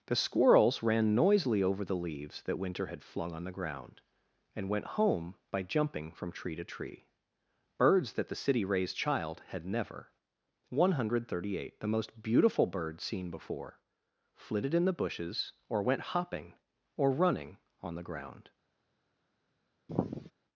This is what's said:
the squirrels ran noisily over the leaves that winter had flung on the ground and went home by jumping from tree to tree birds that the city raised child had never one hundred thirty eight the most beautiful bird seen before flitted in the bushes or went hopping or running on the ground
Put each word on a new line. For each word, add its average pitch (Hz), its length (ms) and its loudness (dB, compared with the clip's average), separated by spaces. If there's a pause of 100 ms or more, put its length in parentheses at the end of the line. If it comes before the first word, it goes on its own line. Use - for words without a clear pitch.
the 120 80 0
squirrels 156 680 6
ran 110 320 4
noisily 147 460 4
over 95 240 2
the 95 100 0
leaves 76 480 -6
that 87 160 -2
winter 92 300 -4
had 78 160 -10
flung 85 300 -6
on 82 120 -6
the 92 60 -6
ground 78 500 -8 (540)
and 98 140 -4
went - 280 -2
home 95 380 2 (160)
by 98 120 -2
jumping 92 500 -2
from - 180 -6
tree 85 240 -8
to 85 100 -6
tree - 400 -10 (720)
birds 156 360 4
that - 160 -2
the - 60 -4
city 127 280 0
raised 92 340 0
child 87 520 -2
had 85 160 -6
never 104 460 -6 (580)
one 175 240 2
hundred 117 340 0
thirty 95 300 -4
eight 71 240 -8
the 107 60 -4
most 110 340 -2
beautiful 127 460 4
bird 82 340 -6
seen 92 300 -6
before 76 500 -8 (540)
flitted 113 400 -2
in 170 100 4
the 185 80 2
bushes 87 600 -6 (140)
or 107 140 0
went 120 320 0
hopping 87 420 -4 (400)
or 139 160 2
running 131 460 0 (240)
on 85 140 -6
the 87 80 -6
ground 73 480 -10 (2000)